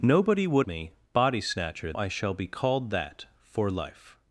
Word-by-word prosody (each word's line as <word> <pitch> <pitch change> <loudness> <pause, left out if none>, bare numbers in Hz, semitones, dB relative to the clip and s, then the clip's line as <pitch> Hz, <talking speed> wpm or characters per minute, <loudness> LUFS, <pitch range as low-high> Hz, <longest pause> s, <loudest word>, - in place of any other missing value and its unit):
Nobody 195 - +6
would 140 -4 +4
me 80 -2 -8 0.2
'body 120 -2 +4
snatcher' 85 -3 -3
I 105 - -2
shall 95 +2 -2
be 95 0 -5
called 130 +3 -1
that 90 -8 -4
for 105 -2 -2
life." 95 -1 -7
105 Hz, 165 wpm, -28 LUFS, 90-135 Hz, 0.2 s, Nobody